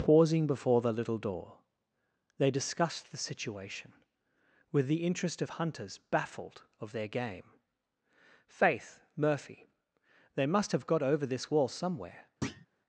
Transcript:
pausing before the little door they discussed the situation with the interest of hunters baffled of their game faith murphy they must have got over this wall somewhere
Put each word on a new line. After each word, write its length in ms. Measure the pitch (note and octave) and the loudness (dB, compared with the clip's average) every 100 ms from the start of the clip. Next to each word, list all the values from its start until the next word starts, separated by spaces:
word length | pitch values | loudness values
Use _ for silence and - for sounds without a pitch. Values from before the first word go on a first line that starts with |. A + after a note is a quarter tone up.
pausing 460 | - D#3 D#3+ D#3+ D3+ | 8 8 8 4 2
before 340 | C3 B2+ A#2+ | 0 4 4
the 100 | A#2+ | 4
little 280 | A2 A#2 A2+ | -2 -2 -2
door 400 | G#2 F2 E2+ - _ _ _ _ _ _ _ - | -4 -6 -10 -20 _ _ _ _ _ _ _ 0
they 100 | C3+ | 0
discussed 600 | C3 - - E3+ - - | 0 -6 -2 -2 -2 -12
the 60 | C#3 | -10
situation 760 | - - C3+ G2+ G2 - - _ _ _ _ _ _ _ _ | -10 -8 -8 -8 -12 -14 -16 _ _ _ _ _ _ _ _
with 160 | D3 C3 | 0 2
the 160 | D#3+ | 0
interest 400 | E3+ F3 F3 - | 0 -2 -4 -4
of 80 | C#3+ | -8
hunters 480 | - E3 - G2+ - | -4 -6 -4 -12 -14
baffled 680 | _ D#3+ - - F2 - _ _ | _ -2 -2 -12 -14 -16 _ _
of 140 | A2 | -10
their 160 | A2+ G#2+ | -8 -6
game 420 | B2 B2 F2+ - _ _ _ _ _ _ _ _ _ _ | -4 -6 -8 -16 _ _ _ _ _ _ _ _ _ _
faith 540 | - F#3 B2 - - _ - | 0 2 2 -8 -20 _ -2
murphy 480 | D3 C#3+ - - - _ _ _ _ _ _ - | 0 0 -6 -20 -20 _ _ _ _ _ _ -2
they 100 | C#3 | 2
must 260 | G3 G3+ | 2 0
have 160 | D#3 - | -2 0
got 140 | D#3+ | 2
over 240 | C3+ D3+ C3 | 2 2 0
this 260 | B2+ - | -4 0
wall 160 | D3+ C3 | 2 2
somewhere 640 | - F3+ D#3 E2+ - - _ - - - _ | -2 -6 -4 -8 -14 -20 _ -8 -8 -20 _